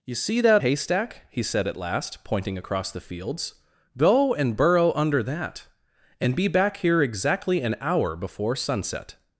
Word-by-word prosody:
"You 125 - -8
see 220 - 0
that 220 -3 +7
haystack?" 180 - 0
he 120 - -3
said - - -1
at - - -4
last, - - -5
pointing 95 -3 -3
across 95 +1 -4
the 90 - -10
fields. 90 0 -7 0.4
"Go 245 - +5
and 125 -7 -1
burrow 170 0 +5
under 150 -4 +1
that. 155 +8 -6 0.5
And 125 0 +1
be 190 - +1
back 200 +2 +2
here 170 -4 +3
exactly 175 - 0
an 115 -1 -2
hour 160 - 0
before 105 +7 -4
sunset." 130 - -4
145 Hz, 165 wpm, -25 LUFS, 110-185 Hz, 0.5 s, that